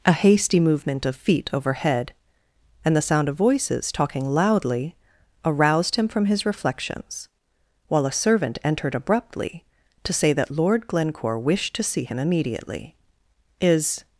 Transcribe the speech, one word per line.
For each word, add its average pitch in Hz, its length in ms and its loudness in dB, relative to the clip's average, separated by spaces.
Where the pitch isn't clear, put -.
A 180 80 6
hasty 196 460 4
movement 151 460 0
of 131 100 -2
feet - 380 0
overhead, 135 600 -2
and 160 140 2
the 151 60 2
sound 151 260 0
of 143 60 -6
voices 196 580 0
talking 139 320 -2
loudly, 151 720 0
aroused 156 520 2
him 220 120 0
from 208 180 0
his 202 200 0
reflections, - 800 -6
while 147 160 2
a 135 60 -2
servant 185 520 0
entered 151 320 -2
abruptly - 720 -4
to - 100 -4
say - 180 2
that 139 220 0
Lord 185 340 0
Glencore 151 540 -2
wished 147 360 -2
to 220 80 -4
see - 200 -4
him 123 160 -6
immediately. 151 800 -4
"Is 165 460 2